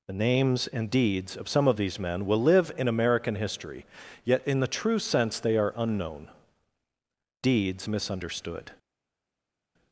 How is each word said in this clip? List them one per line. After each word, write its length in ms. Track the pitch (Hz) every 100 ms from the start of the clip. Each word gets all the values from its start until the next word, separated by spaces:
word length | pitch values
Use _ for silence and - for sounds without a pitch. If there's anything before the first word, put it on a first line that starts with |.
| -
The 60 |
names 540 | 95 113 127 135 127 -
and 220 | 123 110
deeds 480 | 127 113 95 92 -
of 100 | -
some 200 | 147 143
of 100 | 107
these 220 | 98 95
men 260 | 90 87
will 160 | 98 110
live 300 | 131 185 160 -
in 100 | 123
American 480 | 113 120 120 123
history, 520 | 101 107 - 82 69 - - - -
yet 180 | - 127 -
in 140 | 139
the 80 | 127
true 300 | - 220 220
sense 420 | - 139 113 -
they 160 | 113 110
are 180 | 104 -
unknown, 540 | 117 104 82 76 78 - _ _ _ _ _ _ _ _ _ _
deeds 480 | 127 110 95 92 -
misunderstood. 880 | 107 - 95 85 - - 85 - - _ _ _ _ _ _ _ _ _ _ _